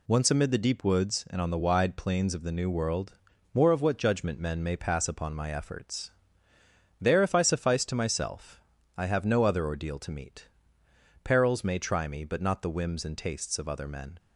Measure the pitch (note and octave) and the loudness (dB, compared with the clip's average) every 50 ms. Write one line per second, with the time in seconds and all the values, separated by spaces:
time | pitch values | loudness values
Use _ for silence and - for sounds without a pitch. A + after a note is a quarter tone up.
0 | _ - A2 B2 B2+ - C#3 C#3+ C#3+ C3+ B2 A2 G2+ B2+ B2+ - - G2 F#2 F#2 | _ 2 2 4 4 4 4 4 4 4 2 2 2 0 0 2 2 2 4 4
1 | F#2+ G2+ - - - - - F#2 F2 E2+ E2+ E2+ E2 F2 F2+ F2+ F#2 F#2 - - | 2 0 -2 -6 -6 -6 -4 -2 -2 0 0 0 2 4 4 4 2 2 -2 -4
2 | - F#2+ F#2 F#2 F#2+ F#2+ F2 E2 D#2+ E2+ E2 E2+ F2+ F#2 F2 E2 D#2+ D#2+ E2 F2+ | -2 -2 0 2 0 0 -2 -4 -4 -4 -2 -2 -2 0 0 0 0 0 -2 -2
3 | G2 - _ _ _ _ _ _ _ _ _ A#2+ D3 E3+ E3 C#3+ C#3+ D#3 C3 - | -4 -8 _ _ _ _ _ _ _ _ _ 4 4 4 4 4 2 0 0 2
4 | - A2 G2+ - - F2 D2+ - E2 E2 E2 E2 E2+ E2+ F2 - - - E2 E2+ | 0 0 0 0 -2 -6 -4 -2 -4 -2 -2 -2 -2 -2 -4 -2 -2 -2 0 0
5 | - - D#2 - D#2+ D2+ D#2 D2+ D2+ D2+ D2+ C#2+ - - - - - - - - | -2 -4 -4 -6 -6 -6 -6 -6 -6 -6 -6 -6 -8 -8 -14 -14 -12 -12 -12 -12
6 | - - _ _ _ _ _ _ _ _ _ _ _ _ _ _ _ _ _ _ | -12 -14 _ _ _ _ _ _ _ _ _ _ _ _ _ _ _ _ _ _
7 | F#2 A#2 D3+ F#3 G3 F#3 - F3 E3+ - E3 - - C3 B2 B2 - - C3 A#2+ | 2 4 6 6 4 4 4 2 4 4 0 2 2 2 2 2 0 -2 -2 -2
8 | A2+ A2 - - C#2+ G#1 - - - - - - _ _ _ _ _ _ _ - | 0 0 0 -2 -4 -6 -6 -12 -18 -20 -20 -20 _ _ _ _ _ _ _ -4
9 | F2+ F#2 G2+ G2 G2 G#2+ A#2 A#2+ A2+ G#2 F2+ F2+ D#2+ D2+ D2+ D2 D#2 D#2 C#2+ C#2 | -2 0 0 0 2 2 4 4 4 4 2 2 0 -2 -4 -4 -6 -8 -8 -8
10 | - - D#2 C#2+ C2 - _ - - _ _ _ _ _ _ _ _ _ _ _ | -8 -8 -8 -10 -10 -14 _ -20 -20 _ _ _ _ _ _ _ _ _ _ _
11 | _ _ _ - _ - C3 B2+ B2+ B2 B2+ A#2+ - F#2+ F2+ F2+ - - G2+ E2 | _ _ _ -16 _ 0 2 4 4 2 2 0 0 -2 -2 -2 -2 -2 -2 -2
12 | D#2+ D2+ C#2+ D2 D#2 D2+ E2+ E2 F#2 F#2+ F#2+ - - F2 D#2 F2 E2+ E2+ E2+ D#2+ | -2 -4 -6 -8 -6 -6 -4 -2 0 -2 -2 -2 -2 -4 -2 -2 -2 -2 -2 -4
13 | - E2 D#2 - - F#2 D2 B1+ - - - - D2 D2+ C#2+ C#2 C#2+ C#2+ C#2+ C#2 | -6 -6 -8 -6 -6 -6 -6 -6 -6 -6 -6 -6 -4 -6 -6 -6 -6 -8 -8 -10
14 | C2+ C2+ E2+ E2+ _ _ _ | -12 -14 -16 -20 _ _ _